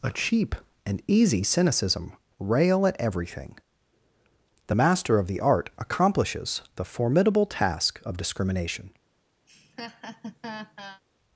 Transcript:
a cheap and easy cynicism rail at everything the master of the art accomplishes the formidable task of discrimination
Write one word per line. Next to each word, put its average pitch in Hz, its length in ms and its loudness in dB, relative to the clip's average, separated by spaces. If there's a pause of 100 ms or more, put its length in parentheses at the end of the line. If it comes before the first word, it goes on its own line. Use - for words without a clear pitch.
a - 80 -2
cheap - 440 0 (300)
and - 220 -4
easy 196 360 4
cynicism 104 680 0 (260)
rail 175 480 2
at 185 120 0
everything 87 580 -4 (1080)
the - 80 0
master 120 460 4
of 92 80 0
the 95 140 -4
art 113 360 2
accomplishes - 880 0 (140)
the - 80 -6
formidable 196 640 2
task - 580 -2
of 90 120 -6
discrimination 92 760 -4 (2500)